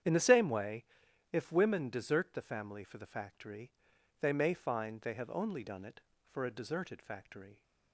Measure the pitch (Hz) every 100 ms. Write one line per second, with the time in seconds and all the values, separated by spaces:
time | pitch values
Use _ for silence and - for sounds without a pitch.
0 | - 165 - 247 190 110 101 110 _ _
1 | _ _ _ 170 - 165 214 196 131 120
2 | 104 151 185 - - 113 104 101 95 110
3 | 104 113 101 _ - 104 120 _ _ _
4 | _ _ 147 143 156 180 - 117 110 110
5 | 117 110 120 - 220 165 104 95 101 -
6 | _ _ _ - 127 113 113 165 180 -
7 | - 101 - 101 98 104 _ _ _